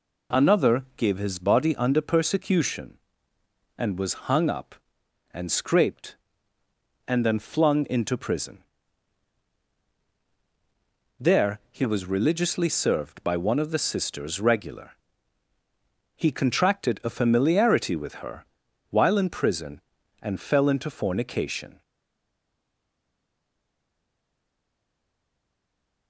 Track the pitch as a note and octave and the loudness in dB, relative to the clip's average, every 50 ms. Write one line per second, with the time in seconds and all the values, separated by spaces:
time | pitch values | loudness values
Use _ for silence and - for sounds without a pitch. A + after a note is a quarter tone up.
0 | _ _ _ _ _ _ B2+ C3 C#3 E3 G#3 F#3+ D3 A#2 A#2 C3+ C3 _ _ - | _ _ _ _ _ _ 2 4 6 6 4 6 4 2 2 2 -2 _ _ -2
1 | A#2 G2+ F#2+ F#2+ G2+ G2+ F2+ F2 F#2 G2 G#2+ B2+ C#3+ D#3+ D3 - A#2+ B2+ C#3 D#3 | 0 0 0 0 -2 -4 -4 -2 2 4 4 4 4 0 0 0 0 2 2 0
2 | - - - E3 D#3+ - - F#3 - - F#3 F3+ C#3+ - - - C#2 A#1 G1+ _ | 0 2 0 0 2 0 -2 -4 0 0 0 0 0 -2 -4 -8 -12 -14 -18 _
3 | _ _ _ _ _ _ _ _ _ _ _ _ _ _ _ - A#2 G#2+ F#2+ F2 | _ _ _ _ _ _ _ _ _ _ _ _ _ _ _ -4 -4 -4 -2 -2
4 | F#2+ F#2 - - - - C3 D3+ E3+ C#3+ F2+ C2 - _ - _ _ _ _ _ | -4 -4 -4 -8 -2 0 0 2 2 0 -2 -4 -8 _ -20 _ _ _ _ _
5 | _ _ _ _ _ _ - E2+ F2+ F2 - - - - E3 F3+ D3+ G#2 - _ | _ _ _ _ _ _ -10 -8 -6 -4 -4 -6 -2 0 2 2 2 2 -2 _
6 | - - - _ _ _ _ _ _ _ _ _ _ _ _ _ _ _ _ _ | -20 -20 -20 _ _ _ _ _ _ _ _ _ _ _ _ _ _ _ _ _
7 | _ - B2+ B2 A#2 A2+ A2 G#2+ - - - D#3 D#3+ D3+ D3 D3 D3 - B2+ A#2+ | _ -2 -2 2 2 2 0 0 -4 -4 0 2 2 4 4 2 0 0 -2 -2
8 | A2 - B2+ A#2+ - - F#2 D#2 - - - - _ _ _ _ _ _ _ _ | 0 -2 -4 -4 -2 -4 -4 -4 -4 -10 -12 -20 _ _ _ _ _ _ _ _
9 | _ _ _ _ _ _ _ _ _ _ _ _ _ _ _ _ _ _ _ _ | _ _ _ _ _ _ _ _ _ _ _ _ _ _ _ _ _ _ _ _
10 | _ _ _ _ _ _ _ _ _ _ _ _ _ _ _ _ _ _ _ _ | _ _ _ _ _ _ _ _ _ _ _ _ _ _ _ _ _ _ _ _
11 | _ _ _ _ B2 D#3+ F#3+ D#3 G#2 G2+ G#2 - _ _ _ - C3+ A2+ G#2+ G2 | _ _ _ _ 2 4 4 4 4 2 -2 -6 _ _ _ -4 -2 0 0 -2
12 | F2+ F#2 F#2+ G2 A2 D3 E3+ D#3+ F3 F3 - - F3 E3 - - - B2 F#2+ D#2 | -2 -2 0 2 2 2 0 0 -2 -4 -2 -2 -2 -2 -2 0 0 0 0 0
13 | D2 - _ - _ F2 F2 F2 F2 G2+ A#2+ C#3+ D#3 D#3 E3 D3+ - - - F#2+ | -2 -8 _ -6 _ -2 -2 0 0 0 0 0 -2 -2 -4 -4 -4 -4 -4 -4
14 | - - - D2 C#2+ D#2+ D#2+ G2 G#2 A#2 A#2 G#2+ F2+ D#2 A#1+ G#1+ - - - _ | -6 -6 -8 -8 -8 -8 -6 0 2 2 2 2 -2 -12 -12 -14 -16 -18 -20 _
15 | _ _ _ _ _ _ _ _ _ _ _ _ _ _ _ _ _ _ _ _ | _ _ _ _ _ _ _ _ _ _ _ _ _ _ _ _ _ _ _ _
16 | _ _ _ _ - D#3 - - C#3+ B2+ - - F3+ F#3+ G3 _ - B2+ G#2+ - | _ _ _ _ -2 -2 0 2 -2 0 2 2 2 2 2 _ 0 -2 -2 0
17 | - A#2 - - B2 A#2 A#2 A#2+ C3+ D#3 E3+ F#3+ A3+ A#3+ F#3 B2 - - F2+ D2+ | -4 -8 -2 0 2 4 4 4 4 4 2 4 4 4 2 2 0 -2 -4 -4
18 | D2 C#2 - - - A#1+ A1+ - - _ _ _ _ _ _ _ _ _ - G#2 | -4 -8 -10 -10 -12 -12 -12 -12 -18 _ _ _ _ _ _ _ _ _ 2 2
19 | B2 E3 G#3 G#3 F#3+ F3+ - - - A#2 F2+ - D#2+ C#2+ C#2+ D2 _ _ _ _ | 2 4 2 0 -2 -2 -2 -2 -2 0 0 -2 -8 -12 -14 -16 _ _ _ _
20 | _ _ _ _ - G#2+ G2 F#2 - - D3 C#3+ C#3 C#3+ C#3 C3+ - - - - | _ _ _ _ -6 -6 -6 -6 -2 0 2 2 4 2 0 0 -4 -8 -8 -4
21 | A#2 F#2+ F2+ G#2 B2 - - - D#2+ D2 - - - - - - _ _ _ _ | -4 -2 -2 -2 -4 -4 -4 -4 -4 -4 -6 -10 -10 -14 -20 -20 _ _ _ _
22 | _ _ _ _ _ _ _ _ _ _ _ _ _ _ _ _ _ _ _ _ | _ _ _ _ _ _ _ _ _ _ _ _ _ _ _ _ _ _ _ _
23 | _ _ _ _ _ _ _ _ _ _ _ _ _ _ _ _ _ _ _ _ | _ _ _ _ _ _ _ _ _ _ _ _ _ _ _ _ _ _ _ _
24 | _ _ _ _ _ _ _ _ _ _ _ _ _ _ _ _ _ _ _ _ | _ _ _ _ _ _ _ _ _ _ _ _ _ _ _ _ _ _ _ _
25 | _ _ _ _ _ _ _ _ _ _ _ _ _ _ _ _ _ _ _ _ | _ _ _ _ _ _ _ _ _ _ _ _ _ _ _ _ _ _ _ _
26 | _ | _